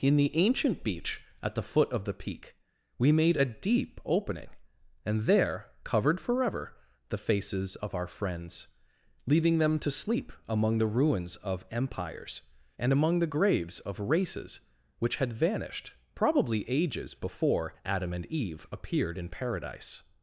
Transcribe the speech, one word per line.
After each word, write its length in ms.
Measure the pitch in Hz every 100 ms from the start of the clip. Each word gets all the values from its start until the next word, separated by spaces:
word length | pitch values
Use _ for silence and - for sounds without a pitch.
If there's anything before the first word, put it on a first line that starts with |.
In 160 | 135 147
the 180 | 143
ancient 480 | 160 202 262 269 -
beach 400 | 113 82 - - - -
at 100 | -
the 80 | -
foot 320 | - 151 147
of 120 | 117
the 80 | 101
peak 440 | 95 - 85 - _ _ _ _ -
we 140 | 131
made 260 | 156 160 165
a 80 |
deep 560 | 135 110 196 233 - -
opening, 460 | - 190 - 82 - - - _ - -
and 160 | 101 110
there 500 | 113 202 95 90 - -
covered 360 | - 110 123 180
forever 560 | - 247 254 80 - - _ _ _
the 100 | 101
faces 560 | - 104 - 95 95
of 180 | - 104
our 140 | 90 90
friends, 600 | - 98 85 85 - - _ _ _ _ - -
leaving 320 | 160 165 165
them 180 | 156 156
to 140 | 147
sleep 400 | - - 233 - - -
among 320 | 110 107 113
the 140 | 110
ruins 420 | 113 151 104 87
of 300 | - 101 92 -
empires, 720 | 117 131 - 85 50 - - - - - -
and 120 | 123
among 280 | 135 156 175
the 140 | 165
graves 460 | 147 202 120 85 -
of 280 | - 98 104
races 520 | 165 190 - - - _ _ _ _
which 200 | 120 -
had 160 | 123
vanished 600 | 113 165 214 80 - - - _
probably 540 | - 226 320 131 110 -
ages 420 | 135 175 - -
before 600 | - 90 - 156 95 80 -
Adam 280 | 92 98 90
and 120 | 90 87
Eve 420 | 160 101 78 -
appeared 480 | - - 165 90 87
in 100 | 85
Paradise. 760 | - 123 95 73 - - - _ _